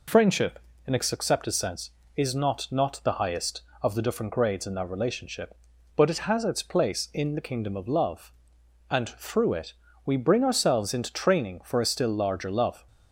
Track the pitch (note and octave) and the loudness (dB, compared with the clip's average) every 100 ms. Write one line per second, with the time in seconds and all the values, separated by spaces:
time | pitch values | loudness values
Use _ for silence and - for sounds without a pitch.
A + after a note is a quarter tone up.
0 | - A3+ G#3 - G#2 - - - - B2+ | 6 6 6 2 -2 -4 -20 -16 -4 -2
1 | - A#2+ - C#3 - - F#2+ F2 - _ | -2 -4 0 0 0 -4 -4 -8 -14 _
2 | - - C3+ C3+ C#3+ - - C3 C3+ - | -10 -4 -2 0 -2 -2 -4 -2 -2 0
3 | B2 - G2 E2+ - - - - A#2+ G#2+ | -2 0 -2 -2 -4 -8 -18 -4 -2 0
4 | A#2 - G#2+ - A2+ F#2+ G2+ F#2+ F2+ F#2 | -2 -4 -4 0 0 0 -6 -6 -6 -4
5 | A#2+ - F2 - F2+ - - - - - | -4 -4 -10 -12 -12 -16 -20 -20 -6 4
6 | D3 D#3+ F3+ A3+ A3 D3 - F3+ D#3 - | 4 4 -2 0 0 -4 -2 0 0 -2
7 | - - D3 D3+ - B2 G#2 G2 F#2+ D#3+ | -6 -4 -2 -4 -4 -4 -4 -6 -2 0
8 | A2+ D#2+ - - _ _ _ _ _ C3 | 0 -4 -16 -20 _ _ _ _ _ -4
9 | A2+ - - G#3+ A3+ F2 - - _ - | -4 -10 -2 0 2 0 -6 -18 _ -8
10 | - C3+ A#2+ A3 C4+ - E3+ B2 G2+ B2+ | -2 2 4 4 4 4 2 2 0 -4
11 | A#2+ - - F#3 G#2 F2+ - B2 A2+ - | -4 0 2 2 0 -8 -2 0 0 0
12 | A#2+ G#2 G2+ F#2+ F#2+ G2+ A2+ - - _ | 0 2 0 0 -2 0 0 -2 -20 _
13 | _ | _